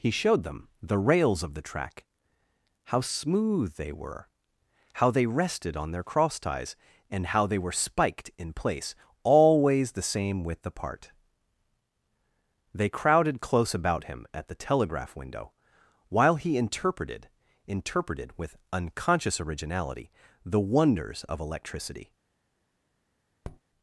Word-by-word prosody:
He 120 - +1
showed 100 - +3
them - - -12
the 100 - -1
rails 105 - +4
of 80 -5 -8
the 75 - -10
track, - - -9 0.8
how 120 +1 0
smooth 165 - 0
they 75 -1 -8
were, 75 +1 -12 0.6
how 125 +1 +4
they 125 -2 +3
rested 120 - -2
on 75 +2 -6
their 90 +1 -5
cross 155 - +1
ties, 65 -3 -6 0.4
and 95 -3 -4
how 105 +2 +3
they 105 0 -1
were 90 -1 -1
spiked - - 0
in 80 -2 -11
place 75 - -5 0.3
always 145 -3 +7
the 95 - -7
same 100 0 -1
width 85 -1 -8
apart. - - -10 1.6
They 105 -1 +1
crowded 155 0 +3
close 120 -3 +2
about - - -1
him - - -13
at - - -10
the - - -13
telegraph - - -1
window 65 -1 -12 0.6
while 165 +3 +5
he 160 +2 -1
interpreted 125 - -3 0.4
interpreted 100 -1 -4
with - - -9 0.2
unconscious 100 - 0
originality 80 +2 -6 0.4
the 105 +4 +2
wonders 115 - +2
of - - -7
electricity. - - -9
105 Hz, 130 wpm, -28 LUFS, 90-150 Hz, 1.6 s, always